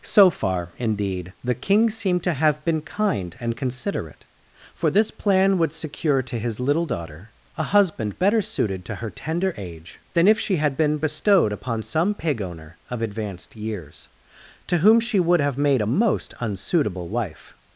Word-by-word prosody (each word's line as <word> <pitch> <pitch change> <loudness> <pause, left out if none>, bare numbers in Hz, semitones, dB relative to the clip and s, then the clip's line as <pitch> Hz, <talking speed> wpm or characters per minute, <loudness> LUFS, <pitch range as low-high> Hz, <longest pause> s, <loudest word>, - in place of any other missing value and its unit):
So 195 -3 +6
far, 90 - -3
indeed, 100 -6 -2
the 125 0 0
king 205 - +3
seemed 190 -5 0
to 175 - +1
have 150 +1 +1
been 160 -2 +1
kind 155 - -2
and 115 -2 -2
considerate, 130 +10 -4 0.5
for - - 0
this 210 +2 +2
plan 195 -1 +2
would 165 -2 +1
secure 150 -3 0
to 120 -1 -5
his 115 0 -3
little 145 +6 +1
daughter 85 - -7 0.2
a 155 - 0
husband 160 - +1
better 205 +4 +3
suited 95 - -2
to - - -5
her 115 -2 -6
tender 175 +3 -2
age 85 -4 -10
than 170 +2 +4
if 215 0 +6
she 190 -4 0
had 150 -3 0
been 150 -1 +2
bestowed 155 - +2
upon 115 +1 -3
some 170 - +1
pig 150 - -2
owner 80 -3 -8
of 125 -2 -4
advanced 105 -2 -4
years, 105 -9 -7 0.6
to 175 - +1
whom 220 +7 +6
she 225 -4 +1
would 175 -1 +3
have 140 -2 0
made 140 -4 +2
a 105 - 0
most 200 - +1
unsuitable 100 - -1
wife. 110 -8 -5
140 Hz, 175 wpm, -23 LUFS, -, 0.6 s, So